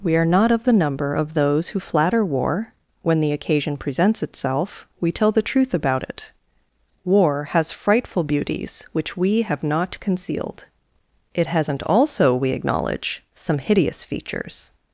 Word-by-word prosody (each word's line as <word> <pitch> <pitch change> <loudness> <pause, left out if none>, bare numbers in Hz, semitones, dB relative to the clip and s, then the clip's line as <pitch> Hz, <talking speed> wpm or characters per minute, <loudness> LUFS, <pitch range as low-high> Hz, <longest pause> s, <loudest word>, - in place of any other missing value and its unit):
We 165 -3 +2
are 165 0 +3
not 190 +8 +4
of 230 -1 +2
the 250 -1 +4
number 145 -7 +1
of 155 +1 -3
those 145 +2 +2
who 195 - -3
flatter 180 +6 +1
war; 170 - -2 0.3
when 165 -3 +2
the 150 -1 +1
occasion 145 0 -1
presents 170 +10 +1
itself, 140 +4 -3
we 170 -1 0
tell 215 +4 +2
the 220 0 +2
truth 265 +1 +1
about 135 -6 0
it. - - -10 0.7
War 180 -7 +3
has 165 -1 +2
frightful 205 -4 +1
beauties 145 -1 -2
which 160 +4 -3
we 200 +5 +2
have 220 - -4
not 160 +4 -2
concealed; 185 -1 -3 0.7
it 170 -1 0
hasn't 155 -4 -1
also, 215 - +4
we 130 +1 0
acknowledge, - - -3
some 155 - 0
hideous 190 +3 +1
features. - - -5
165 Hz, 155 wpm, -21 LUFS, 145-200 Hz, 0.7 s, not